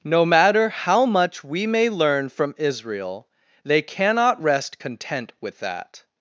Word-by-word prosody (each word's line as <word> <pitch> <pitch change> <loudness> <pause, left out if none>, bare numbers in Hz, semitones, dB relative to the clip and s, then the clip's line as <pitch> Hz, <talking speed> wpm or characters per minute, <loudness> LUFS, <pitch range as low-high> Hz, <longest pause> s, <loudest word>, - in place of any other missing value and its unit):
No 165 +2 +3
matter 200 +7 +5
how 215 +3 +2
much 180 -8 0
we 165 +9 -4
may 225 +1 +2
learn 145 -9 0
from 145 +2 -4
Israel, 110 -10 -6 0.4
they 150 +2 +2
cannot 215 +5 +1
rest 145 -3 -1
content 120 - -9
with - - -11
that. - - -10
165 Hz, 145 wpm, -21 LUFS, 140-210 Hz, 0.4 s, matter